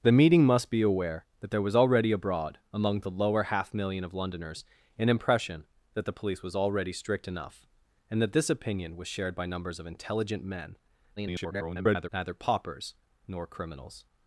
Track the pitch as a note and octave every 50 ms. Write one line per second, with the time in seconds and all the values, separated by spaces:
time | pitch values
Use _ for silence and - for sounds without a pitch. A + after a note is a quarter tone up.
0 | - A#2+ A#2+ C3 D3+ E3 E3+ E3+ D3+ B2+ B2 A#2+ - - A#2+ A2+ G#2+ G#2 F#2+ F#2
1 | F2+ E2 D#2+ E2 _ _ _ _ - G2+ - G#2+ G2 G2+ G2+ A#2 B2+ C3 B2+ A#2
2 | A2+ A2+ G#2+ F#2+ F2 G2 F#2 E2 D#2 D2+ - - _ _ - G#2 G#2 G#2 G2+ G2+
3 | - G2 F2+ F#2 G2+ G#2 G#2 G#2+ G2+ - G#2+ G2 F#2+ - - G#2+ G2+ F#2+ F#2+ F#2+
4 | F#2 F2 F#2 F#2+ F#2 F#2 F2 E2 E2 D#2+ D#2+ - - _ _ _ _ _ _ -
5 | A2 A#2+ A#2+ A#2 - - B2 A2+ - - F2 D#2 - _ _ _ _ _ _ G#2+
6 | - - F2+ - - G2+ F#2 - - F#2 E2+ G2 G2 G2+ G2 G2+ F#2 F2+ E2 -
7 | - - G#2 F#2+ - F#2+ F#2 F2 D#2+ - - - _ _ _ _ _ _ _ _
8 | _ _ A2 A2 A2+ G#2 - D#3 D#3+ - D#3 - - A#2+ G2+ F#2+ F2 E2 E2 F2
9 | F2 - - - F#2+ F#2 F2 - F2+ F2+ F2+ F2 F2 F2 E2 E2+ E2 E2+ E2 -
10 | - - G#2+ A2 A2 G2+ G#2+ F#2 - F#2+ F#2+ F2+ D#2 - F#2+ _ _ _ _ _
11 | _ _ _ G#2 G#2 F#2+ F2+ F2 F#2+ E2+ F2+ G2 E2 E2 F2+ F2+ F#2 G#2+ G#2 G#2
12 | G#2+ - - F#2+ G#2+ A#2+ - _ - - A#2 G2 - - C#2+ C#2+ - - - _
13 | _ _ _ _ _ - F#2 F2 E2+ - - - F2+ E2 D#2 C2+ B1 - - -
14 | - _ _ _ _